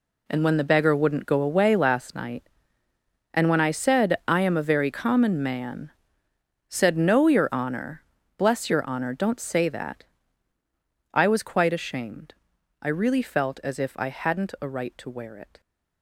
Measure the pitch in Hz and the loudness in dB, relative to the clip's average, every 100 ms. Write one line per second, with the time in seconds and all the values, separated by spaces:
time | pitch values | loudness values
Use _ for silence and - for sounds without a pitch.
0 | _ _ _ 156 160 156 143 156 156 147 | _ _ _ 0 2 2 2 2 4 2
1 | 151 147 - 143 143 175 214 208 135 127 | 2 0 0 0 2 2 2 4 2 0
2 | - - 120 120 _ _ _ _ _ _ | -4 -10 -10 -10 _ _ _ _ _ _
3 | _ _ _ - 165 160 156 160 - 262 | _ _ _ 2 4 4 2 0 2 4
4 | 202 - - 175 190 165 151 147 143 - | 4 0 0 2 2 0 2 0 0 -2
5 | 233 247 233 165 135 127 123 - 151 _ | 0 2 2 2 -2 -4 -6 -10 -14 _
6 | _ _ _ _ _ _ _ - 185 165 | _ _ _ _ _ _ _ 2 2 4
7 | 165 233 320 247 147 127 127 127 - 160 | 2 4 4 4 2 -2 -4 -6 -10 -14
8 | _ _ _ _ 208 240 - 156 - 127 | _ _ _ _ 0 0 0 -2 0 -6
9 | 127 131 202 - - 170 170 110 73 - | -6 -2 -4 -4 -2 -2 -2 -4 -10 -12
10 | _ _ _ _ _ _ _ _ _ _ | _ _ _ _ _ _ _ _ _ _
11 | _ - 185 220 - 190 170 170 - 131 | _ 2 2 2 0 0 0 0 -6 -8
12 | 113 95 156 _ _ _ _ _ 151 160 | -10 -14 -18 _ _ _ _ _ -4 -2
13 | 226 262 233 151 135 135 135 135 135 - | 0 0 0 0 -2 -4 -8 -4 -6 -4
14 | 131 - 160 170 196 - 143 131 127 - | -8 -4 -2 -2 -4 -6 -8 -8 -8 -10
15 | 131 123 113 104 - - _ _ _ _ | -14 -12 -14 -16 -20 -20 _ _ _ _